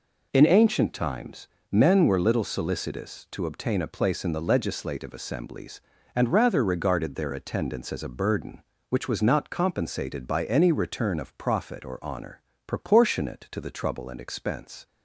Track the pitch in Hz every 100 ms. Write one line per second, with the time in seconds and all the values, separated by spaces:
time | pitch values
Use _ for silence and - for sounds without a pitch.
0 | _ _ _ 135 151 196 226 - 98 -
1 | 80 64 - - - _ _ 101 147 196
2 | 139 95 92 117 101 - 85 92 - -
3 | 55 - - - 82 76 123 101 78 -
4 | 101 87 90 78 85 127 110 - 80 71
5 | 65 64 - 60 58 55 52 - _ _
6 | _ 123 120 175 240 190 101 90 95 90
7 | 78 67 73 67 - 104 71 64 - 67
8 | 76 64 101 104 53 - _ _ _ 131
9 | - 107 107 139 - - 185 - 85 -
10 | 67 71 64 80 85 120 175 135 87 -
11 | 110 85 69 - - 104 - - 67 64
12 | 76 62 50 - _ _ - - - 220
13 | 233 - 67 - - - 73 - 80 64
14 | 64 62 - - 110 67 - - - _